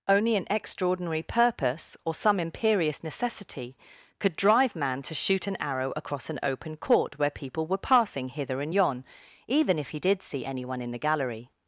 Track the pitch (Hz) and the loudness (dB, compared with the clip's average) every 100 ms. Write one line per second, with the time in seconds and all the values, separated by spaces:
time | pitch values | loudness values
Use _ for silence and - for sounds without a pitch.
0 | - 196 226 220 - 214 - - 180 180 | 4 4 4 0 0 -2 -2 -2 0 0
1 | 175 160 - 233 240 - 127 160 - - | -2 -4 -2 2 2 2 -2 0 -6 -4
2 | - 160 214 202 170 - 220 208 156 - | -4 0 2 2 -2 0 0 2 0 -2
3 | 160 - - - - - 123 - - - | -8 -4 -4 -6 -8 -8 -8 -12 -20 -20
4 | _ _ 190 160 202 226 262 - 139 131 | _ _ -2 2 4 6 4 0 -2 -2
5 | - 151 - 190 - 196 151 131 131 - | -2 -2 0 0 0 -4 -2 -2 -2 -4
6 | - 139 - 151 139 131 160 156 - 214 | -4 -6 -4 -2 -2 -4 -6 -8 4 4
7 | 127 - 147 - 135 - 160 190 - 254 | 4 0 -2 -2 -6 -4 -2 -2 4 4
8 | 220 139 127 143 131 131 147 190 165 131 | 4 -2 -4 -4 -4 -2 0 2 2 0
9 | - - - - - 294 254 160 139 151 | -10 -20 -20 -20 -2 2 2 0 -2 -2
10 | - 202 - 139 131 131 127 127 120 120 | 0 0 -2 -4 -4 -6 -4 -4 -4 -2
11 | 151 151 127 113 123 _ | 0 0 -2 -4 -12 _